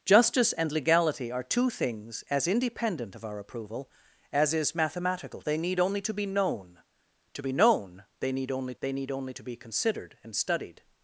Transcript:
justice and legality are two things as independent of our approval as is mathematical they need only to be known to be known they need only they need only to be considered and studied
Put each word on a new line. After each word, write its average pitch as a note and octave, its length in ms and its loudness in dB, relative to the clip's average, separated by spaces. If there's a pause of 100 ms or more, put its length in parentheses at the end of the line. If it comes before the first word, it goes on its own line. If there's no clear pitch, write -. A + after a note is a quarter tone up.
justice A#3 480 6
and D#3+ 180 0
legality D3+ 600 2
are B2+ 120 -4
two B3 260 2
things A2+ 600 -4
as C#3+ 180 2
independent G#3 680 -2
of G2+ 80 -12
our G#2+ 160 -6
approval A2+ 500 -8 (420)
as C#3+ 220 4
is D#3 200 0
mathematical E3+ 720 -2
they D3+ 120 0
need F3 240 0
only G3 220 2
to G#3+ 100 -4
be G3+ 140 -4
known C#3 540 -2 (520)
to B2+ 100 -10
be C3+ 100 -2
known B2 520 2 (160)
they C3 120 0
need C3 180 -4
only C3 300 -4
they C3+ 120 -2
need C3+ 180 -6
only C3+ 240 -6
to B2 100 -14
be A#2 140 -8
considered A#2 680 -4
and A2+ 120 -12
studied B2+ 480 -4 (220)